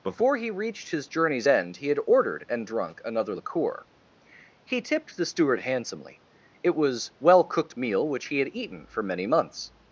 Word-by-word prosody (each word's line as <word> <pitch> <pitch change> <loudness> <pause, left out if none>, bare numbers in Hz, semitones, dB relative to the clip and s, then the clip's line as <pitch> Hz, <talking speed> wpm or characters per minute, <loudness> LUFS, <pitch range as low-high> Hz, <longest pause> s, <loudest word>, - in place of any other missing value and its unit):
Before 255 +6 +2
he 230 -1 -4
reached 215 +1 -6
his 145 - -4
journey's 150 -6 +1
end 90 -10 +3
he - - -6
had 435 - +2
ordered 485 +3 +4
and - - -3
drunk - - -5
another - - -3
liqueur. 470 +3 -4 0.8
He 250 -2 -2
tipped 310 -2 -3
the 175 - 0
steward 165 -3 +2
handsomely. 130 -2 -5 0.4
It 175 0 +3
was 135 -7 0
well 175 +4 +9
cooked 160 0 -3
meal 120 +1 0
which 135 -5 -4
he 145 - -1
had 135 - +2
eaten 235 -2 -9
for 110 - -4
many 90 -1 -4
months. - - 0
160 Hz, 180 wpm, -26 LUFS, -, 0.8 s, well